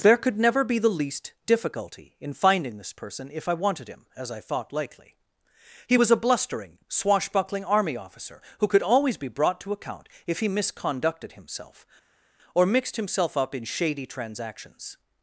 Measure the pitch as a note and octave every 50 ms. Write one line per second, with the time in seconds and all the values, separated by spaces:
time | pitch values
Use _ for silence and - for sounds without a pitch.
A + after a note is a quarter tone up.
0 | - G3+ A#3 A#3 - C4 G#3 G#3 A3+ A#3 A3+ C4+ C4+ G#3+ A#3+ A#3 G3+ A3+ G3 D#3
1 | D3 C#3 - - - - _ _ _ - A3+ A3+ - D#3 - B2 G2 - - -
2 | D#2+ - _ _ C#3 C#3+ C3+ - - F#3+ G3 F#3 D3+ B2 G#2+ G#2 G2 - - -
3 | A#2 G#2 - - C3 C#3 D3 D#3 - F3+ F3 E3 F#3 G3+ F#3 - B2 G2+ - -
4 | _ _ _ A#2+ C3 A2+ A#2 A2 - - D3+ B2+ A2+ _ C#3 D3+ D3 - - -
5 | - _ _ _ _ _ _ _ _ _ _ _ _ - - - - - B3 A#3+
6 | A#3+ A3+ A#3 - A3+ B3 B3+ - - - D3 A2+ G2+ F2 E2 _ _ _ - -
7 | - G3 G3+ F#3+ - - - G3 F#3 - G3+ G3 G3 E3 G3+ G#3+ G3+ E3+ C3 A2+
8 | F#2+ F#2 _ - - - - - - - - _ G#3+ G3+ - G3 - F3+ A#3 C4+
9 | C#4+ C#4 G3 - C#3+ B2 G#2+ - D3 F3 F3 - - - G#2 - - - G2+ D#2
10 | - - - - _ - E3+ - A3 G#3 F#3 F#3+ - - - - - E3 C#3 C3
11 | C#3 E3 D#3+ _ - G#2 - G#2+ F2 - - - F2+ - _ - _ _ _ _
12 | _ _ _ _ _ _ _ _ _ _ _ F3 F3+ F#3 A3 B3+ B3 - - -
13 | G#3 F#3 - - F3+ D#3+ - C#3+ C3 - - B2+ A2+ - - - F3 D#3+ D3 C#3
14 | C3 - - C3 A#2 A2 A2 G#2+ A#2 A2+ - - - D#2+ - _ - - - _
15 | _ _ _ _